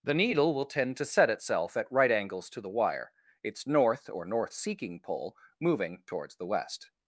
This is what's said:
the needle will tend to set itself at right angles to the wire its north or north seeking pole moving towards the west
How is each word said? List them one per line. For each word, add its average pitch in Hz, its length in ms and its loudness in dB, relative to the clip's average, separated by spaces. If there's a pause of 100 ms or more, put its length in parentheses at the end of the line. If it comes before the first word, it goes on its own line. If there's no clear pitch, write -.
the 147 120 0
needle 165 400 2
will 135 100 -2
tend 131 320 -2
to - 80 -2
set - 240 6
itself 101 480 0
at 110 140 -2
right 127 200 6
angles 98 400 -2
to 120 100 -10
the 98 100 -8
wire 90 400 -2 (320)
its 104 240 -8
north 135 420 2
or 85 160 -8
north 107 280 -2
seeking 107 460 -6
pole 90 360 -6 (240)
moving 101 480 0
towards 76 300 -8
the 90 100 -8
west - 440 -6 (160)